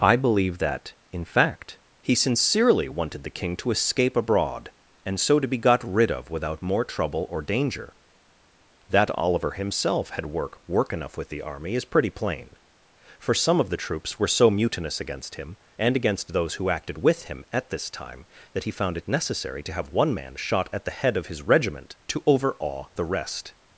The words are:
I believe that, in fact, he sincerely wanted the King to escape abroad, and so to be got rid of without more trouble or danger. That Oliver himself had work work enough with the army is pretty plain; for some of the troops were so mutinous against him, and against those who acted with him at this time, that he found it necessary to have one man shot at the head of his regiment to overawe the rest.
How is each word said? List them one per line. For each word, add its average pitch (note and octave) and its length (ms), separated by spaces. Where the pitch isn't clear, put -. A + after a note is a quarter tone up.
I G#2 120
believe G2+ 420
that, C#2+ 380
in E2+ 140
fact, - 520
he B2+ 140
sincerely C3 760
wanted D2 380
the - 100
King F2+ 220
to A#2+ 160
escape - 420
abroad, F2+ 560
and G2 140
so D3 220
to C3 60
be B2 100
got A#2+ 260
rid A2 260
of C2+ 220
without D#2 320
more G2 220
trouble D#2+ 440
or E2 140
danger. A#2+ 520
That G2+ 260
Oliver E2+ 360
himself G2+ 600
had - 160
work D2+ 420
work G2+ 240
enough D#2 240
with D2+ 140
the D2+ 100
army D2 340
is B2 100
pretty B2 260
plain; F2 400
for A#2+ 160
some E3+ 240
of G2 120
the F2 120
troops - 380
were G2 80
so A#2 200
mutinous G2+ 520
against C2+ 340
him, E2 220
and B2 200
against G#2+ 360
those E2+ 220
who F#2 160
acted E2 280
with D3 260
him C2 260
at B2 200
this - 200
time, B1+ 340
that F#2+ 100
he A2 80
found F#2 260
it E2 120
necessary D2 560
to F#2 80
have E2 180
one B2 240
man C2+ 220
shot - 360
at G2+ 120
the F2+ 100
head A#2 220
of F2 100
his D2+ 160
regiment E2+ 540
to - 180
overawe B2+ 600
the F2 100
rest. - 480